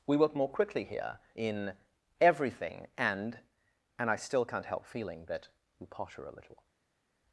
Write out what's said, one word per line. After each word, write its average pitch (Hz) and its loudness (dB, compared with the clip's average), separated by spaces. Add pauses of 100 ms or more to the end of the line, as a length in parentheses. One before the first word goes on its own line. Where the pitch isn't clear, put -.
We 143 4
work 151 6
more 135 2
quickly - 0
here - -6 (160)
in 104 -4 (460)
everything, 131 4 (100)
and 110 0 (600)
and 117 2
I 107 4
still 120 0
can't 101 -6
help - -4
feeling 87 -8
that 82 -6 (300)
you 92 -14
potter - -10
a 71 -12
little. - -20 (720)